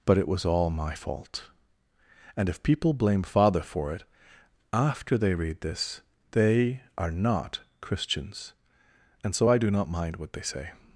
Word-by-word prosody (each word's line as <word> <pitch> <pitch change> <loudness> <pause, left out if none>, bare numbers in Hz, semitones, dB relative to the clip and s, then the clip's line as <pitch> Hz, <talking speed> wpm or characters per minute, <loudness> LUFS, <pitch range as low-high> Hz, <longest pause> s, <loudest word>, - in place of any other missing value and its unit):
But 100 - +7
it 100 - +2
was 95 0 -1
all 85 0 +3
my 80 -1 -4
fault, - - -9 0.8
and 100 -3 -1
if - - -4
people 155 +2 +3
blame 105 -6 +3
father 95 +2 +5
for 75 -1 -5
it - - -11 0.7
after 130 +1 +1
they 100 -4 +2
read 80 -2 -4
this - - -4 0.3
they 120 +4 +4
are 85 -1 -3
not 100 +5 -1 0.2
Christians - - -4 0.7
and 105 -4 -3
so 115 +7 +5
I 120 - +8
do 115 -4 +2
not 100 -3 +1
mind 85 0 -4
what 75 -3 -12
they - - -9
say. - - -6
100 Hz, 165 wpm, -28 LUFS, 85-115 Hz, 0.8 s, I